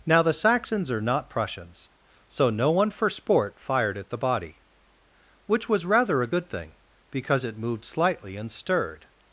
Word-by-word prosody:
Now 165 Hz, 0 st, +6 dB
the 165 Hz, -1 st, +3 dB
Saxons 215 Hz, -, +2 dB
are 115 Hz, -3 st, -1 dB
not 120 Hz, +3 st, -1 dB
Prussians, 85 Hz, 0 st, -6 dB, 0.4 s
so -, -, +2 dB
no 120 Hz, +7 st, +2 dB
one 200 Hz, +6 st, +4 dB
for 210 Hz, +1 st, 0 dB
sport 100 Hz, -, +1 dB
fired 125 Hz, -7 st, 0 dB
at 100 Hz, -1 st, -11 dB
the 120 Hz, -, -6 dB
body. 120 Hz, -10 st, -2 dB, 0.8 s
Which 220 Hz, +3 st, 0 dB
was 205 Hz, -5 st, +2 dB
rather 210 Hz, -, +4 dB
a 120 Hz, -, -5 dB
good 175 Hz, 0 st, -1 dB
thing, 80 Hz, -2 st, -9 dB, 0.4 s
because 135 Hz, 0 st, 0 dB
it 110 Hz, -2 st, -6 dB
moved 115 Hz, 0 st, -4 dB
slightly 160 Hz, -, -1 dB
and 110 Hz, +2 st, -8 dB
stirred. 110 Hz, -, -2 dB
130 Hz, 175 wpm, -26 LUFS, 110-180 Hz, 0.8 s, Now